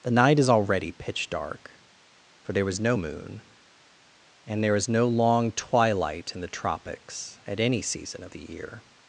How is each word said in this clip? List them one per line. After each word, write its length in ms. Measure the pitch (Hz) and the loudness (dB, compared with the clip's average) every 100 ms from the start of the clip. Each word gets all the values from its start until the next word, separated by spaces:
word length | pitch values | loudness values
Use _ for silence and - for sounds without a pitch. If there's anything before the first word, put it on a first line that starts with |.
The 80 | 127 | 4
night 280 | 120 131 147 | 6 6 6
is 100 | 127 | 6
already 420 | 110 98 95 82 | 4 4 -2 -2
pitch 380 | - - - - | -8 -8 -6 -6
dark, 420 | 80 76 - - - _ _ _ _ _ _ | -6 -8 -12 -18 -20 _ _ _ _ _ _
for 120 | - | -4
there 120 | 98 | 0
was 140 | 98 92 | 0 0
no 180 | 113 | 0
moon, 460 | 120 80 76 85 104 - - _ _ _ _ _ _ _ _ | 0 -2 -8 -12 -16 -18 -20 _ _ _ _ _ _ _ _
and 180 | - 107 | -6 0
there 120 | 107 | 2
is 120 | 104 98 | 2 2
no 200 | 113 120 | 2 2
long 440 | 117 117 120 117 | 4 4 4 2
twilight 840 | - - 123 113 98 78 78 - | -4 0 4 4 2 -2 -4 -10
in 60 | 92 | -10
the 80 | 87 | -10
tropics 920 | - 95 82 - - - - - - - | -4 -4 -4 -8 -12 -12 -14 -14 -16 -10
at 120 | 101 | -2
any 220 | 117 120 | 0 0
season 400 | - - - - | -4 -8 -10 -14
of 120 | 90 | -16
the 200 | - 82 | -16 -14
year. 320 | 82 - 113 - _ | -12 -12 -14 -20 _